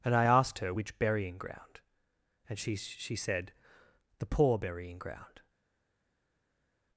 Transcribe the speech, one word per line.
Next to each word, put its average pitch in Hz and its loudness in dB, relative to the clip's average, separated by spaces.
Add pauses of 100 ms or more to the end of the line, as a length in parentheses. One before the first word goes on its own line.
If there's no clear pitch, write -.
And 120 2
I 117 6
asked 123 6
her 92 -2
which 101 -4
burying 104 0
ground. - -12 (720)
And 107 -4
she 110 -4
she - -8
said, 92 -4 (640)
the - -4
poor 127 4
burying 90 -6
ground. - -12 (1500)